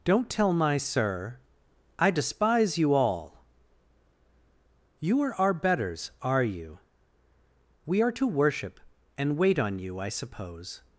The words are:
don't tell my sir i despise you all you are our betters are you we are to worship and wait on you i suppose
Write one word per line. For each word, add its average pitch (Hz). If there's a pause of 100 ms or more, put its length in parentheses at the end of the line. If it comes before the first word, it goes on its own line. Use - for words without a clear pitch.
don't 214
tell 208
my 156
sir 107 (580)
i 180
despise 208
you 147
all 101 (1500)
you 208
are 277
our 190
betters 143 (120)
are 131
you 82 (1040)
we 190
are 240
to 262
worship 143 (380)
and 147
wait 185
on 101
you 92
i 98
suppose 90 (180)